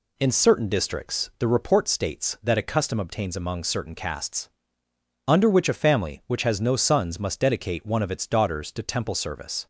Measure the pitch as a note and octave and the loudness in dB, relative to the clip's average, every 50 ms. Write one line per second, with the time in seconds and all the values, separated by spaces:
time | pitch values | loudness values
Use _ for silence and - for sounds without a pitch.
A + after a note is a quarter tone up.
0 | _ _ _ _ C3+ C3 - - - A3+ G#3+ - A2 G2 G#2 F#2+ - - - D2 | _ _ _ _ 0 2 2 4 6 6 6 6 2 0 0 0 0 -2 -4 -8
1 | - - - - - - _ _ B2 A2+ A#2+ A#2 - - F#3+ G#3 - - - - | -6 -6 -6 -6 -6 -8 _ _ 0 2 2 2 4 4 2 2 4 0 -4 -2
2 | - E2 C2+ _ - - - _ - - A2+ G#2+ - - - D#3 C#3+ - B2 A2 | -2 -4 -4 _ -6 -8 -8 _ 0 0 0 0 0 -2 -2 -2 -2 0 -2 -4
3 | F#2+ E2+ - - G2+ F#2 E2+ F#2+ F2 F2 F2+ F2 E2+ - - - D2+ D#2+ E2 - | -4 -4 -6 -6 -6 -4 -4 -4 -4 -4 -4 -4 -4 -4 -4 -4 -6 -6 -12 -8
4 | - F2 D2+ C#2+ - - - - - _ _ _ _ _ _ _ _ _ _ _ | -6 -6 -6 -6 -8 -8 -8 -10 -12 _ _ _ _ _ _ _ _ _ _ _
5 | _ _ _ _ _ - D3+ F#3 G#3 A3+ F#3+ F#3 E3+ - A#2+ - - D3+ D3 A#2+ | _ _ _ _ _ 2 4 6 6 6 4 4 4 2 -2 2 2 4 4 4
6 | F2+ D2+ C#2 - _ - B2 - - A#2+ A2 F#2 A2 A#2+ C3 A#2 - - D#3 C3+ | 0 -4 -8 -12 _ -4 -4 0 0 0 0 2 0 0 2 2 2 2 2 2
7 | F#2 E2+ E2 - G2+ F#2+ - - - C3+ B2+ F#2 - G2 F2 E2 - G#2 A2 A2+ | 0 -2 -4 -4 -4 -4 -2 0 2 2 2 0 -2 -4 -6 -4 -2 -2 0 0
8 | G#2+ F2 F#2 - - _ - A2 G#2+ F#2 D#2+ D2+ D#2 - _ - A2 - - B2 | 0 0 -2 -6 -4 _ 2 2 2 2 0 -4 -6 -6 _ -8 -8 -4 -4 -4
9 | A2 - F#2+ - - E2 C#2+ A#1+ - - - - - | -4 -2 -4 -4 -4 -4 -6 -8 -10 -8 -8 -8 -6